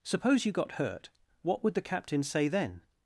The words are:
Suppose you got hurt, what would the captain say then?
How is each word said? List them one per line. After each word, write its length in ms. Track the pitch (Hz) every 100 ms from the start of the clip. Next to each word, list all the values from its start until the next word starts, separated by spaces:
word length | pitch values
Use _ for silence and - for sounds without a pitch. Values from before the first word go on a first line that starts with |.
Suppose 420 | - 180 247 269
you 60 | 220
got 220 | 180 -
hurt, 360 | - 127 90 - _ _ _
what 220 | 165 -
would 100 | 220
the 80 | 180
captain 420 | - 185 - 147
say 240 | 143 156 147
then? 340 | 190 131 90 _ _